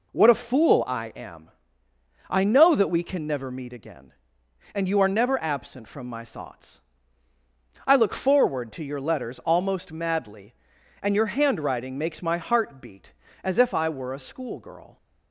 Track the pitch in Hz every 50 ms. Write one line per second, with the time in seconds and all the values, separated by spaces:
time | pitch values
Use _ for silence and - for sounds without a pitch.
0 | _ _ - 143 202 233 226 - - - 240 285 330 311 233 135 - - 127 117
1 | 113 113 - - 120 101 85 78 80 87 _ _ _ _ _ _ _ _ _ _
2 | _ _ _ _ _ - - 190 196 202 220 269 311 359 311 196 196 160 175 170
3 | 170 - - 175 151 151 151 135 131 131 127 131 127 123 120 117 - 113 90 69
4 | 67 65 _ _ _ _ _ _ _ _ _ _ _ - - 202 196 180 196 202
5 | 196 190 190 214 240 247 269 - 160 160 147 139 - - - 127 110 - - 147
6 | 123 123 120 113 117 113 - 120 87 - - _ - - - - _ _ _ _
7 | _ _ _ _ _ _ _ _ _ _ _ _ _ _ _ - - - 277 262
8 | 226 196 - - - 262 285 294 254 180 135 127 120 113 - - 156 135 147 139
9 | 135 156 165 139 123 113 127 - - 160 165 175 190 196 190 180 - - 156 160
10 | 165 165 165 160 123 107 104 104 98 113 _ _ _ _ _ _ _ _ _ _
11 | - 202 202 202 220 208 185 262 294 285 233 165 143 143 131 120 120 131 131 139
12 | 156 170 - - 180 165 170 175 160 - 233 233 220 - 139 131 - 113 98 98
13 | - - _ _ _ - - - - 185 175 202 247 220 202 160 160 165 151 131
14 | 127 127 131 143 - - - - 254 247 175 120 - - 87 87 87 90 110 _
15 | _ _ _ _ _ _